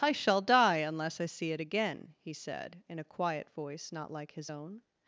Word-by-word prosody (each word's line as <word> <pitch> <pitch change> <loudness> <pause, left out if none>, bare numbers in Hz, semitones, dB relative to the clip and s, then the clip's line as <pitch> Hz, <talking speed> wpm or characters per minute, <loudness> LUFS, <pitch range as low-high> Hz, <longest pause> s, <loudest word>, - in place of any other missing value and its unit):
"I 295 +1 +6
shall 200 -7 +4
die, 230 -4 +7
unless 155 +1 -3
I 170 - -1
see 170 0 -4
it 160 - -3
again," 165 -2 -2
he 160 - -11
said, 175 +4 -9
in 170 - -10
a 155 - -7
quiet 165 -1 -3
voice 145 -1 -9
not 155 -3 -9
like 150 -1 -10
his 155 -1 -11
own. 155 +8 -11
160 Hz, 215 wpm, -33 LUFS, 155-180 Hz, -, die